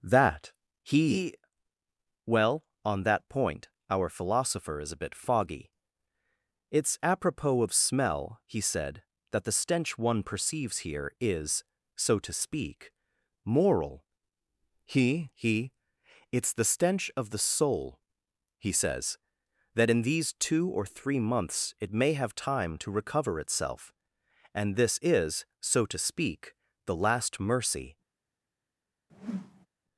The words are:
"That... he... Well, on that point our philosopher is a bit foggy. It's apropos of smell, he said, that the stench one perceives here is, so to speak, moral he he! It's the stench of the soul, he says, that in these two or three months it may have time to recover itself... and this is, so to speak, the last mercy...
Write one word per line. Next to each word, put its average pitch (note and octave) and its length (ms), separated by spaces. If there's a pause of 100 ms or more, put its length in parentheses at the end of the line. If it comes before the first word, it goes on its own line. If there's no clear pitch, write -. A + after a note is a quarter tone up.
"That... A2 500 (300)
he... D#3+ 520 (880)
Well, A2+ 400 (180)
on G2+ 200
that G#2 260
point G#2+ 400 (200)
our F#2+ 200
philosopher F#2+ 720
is D2+ 120
a D#2+ 60
bit D#2 160
foggy. F#2+ 580 (1000)
It's - 320
apropos D3+ 580
of G#2+ 120
smell, A2 720
he A2 160
said, C#2+ 420 (280)
that G#2+ 120
the A2 80
stench - 460
one A2+ 260
perceives B2 560
here C#2+ 400
is, E2 440 (320)
so - 240
to - 120
speak, - 600 (500)
moral G#2+ 640 (760)
he C#3 500
he! A2+ 380 (600)
It's B2 220
the A2+ 120
stench F3+ 500
of A#2 140
the - 80
soul, E2 640 (560)
he G2+ 140
says, C#2 460 (560)
that A2+ 160
in A#2 120
these D3+ 320
two E3 360
or G2+ 160
three C3+ 340
months A2 600
it G2+ 140
may C3 200
have C3+ 220
time G2 440
to - 120
recover G#2 480
itself... - 540 (600)
and G#2 220
this A#2 260
is, G#2 440 (160)
so A#2+ 240
to - 120
speak, - 580 (300)
the F#2+ 100
last A2 440
mercy... G2 560 (2000)